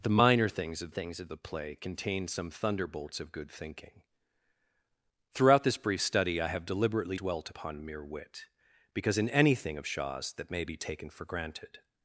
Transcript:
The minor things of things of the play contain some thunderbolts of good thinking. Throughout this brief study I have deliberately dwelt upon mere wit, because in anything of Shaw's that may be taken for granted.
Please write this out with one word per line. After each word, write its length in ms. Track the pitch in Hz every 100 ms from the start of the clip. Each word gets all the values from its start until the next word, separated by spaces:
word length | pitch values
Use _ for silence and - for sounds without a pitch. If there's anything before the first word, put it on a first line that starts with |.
The 60 | 107
minor 400 | 104 120 120 107
things 320 | - 82 80
of 120 | 85
things 300 | 98 87 85
of 120 | 87
the 60 | 80
play 380 | - 80 76
contain 540 | 73 92 87 104 95 90
some 240 | - 85
thunderbolts 680 | - 110 101 85 78 73 -
of 120 | 76
good 180 | 76 73
thinking. 540 | - 78 78 - - _ _ _ _ _ _ _ _ _ _ _ _ _
Throughout 300 | - 131 139
this 140 | 139 -
brief 220 | 107 95
study 400 | - 104 90 85
I 60 | 82
have 160 | 92
deliberately 540 | 85 95 110 110 90 92
dwelt 320 | 95 85 -
upon 360 | - 82 73
mere 220 | 78 76 73
wit, 400 | 73 - - - _ _ _ _
because 240 | - 110 104
in 120 | 113
anything 480 | 135 147 127 82 76
of 100 | -
Shaw's 460 | - 69 67 -
that 180 | - 80
may 120 | 87
be 140 | 80 78
taken 320 | - 78 76
for 160 | - -
granted. 540 | 87 80 - - - _ _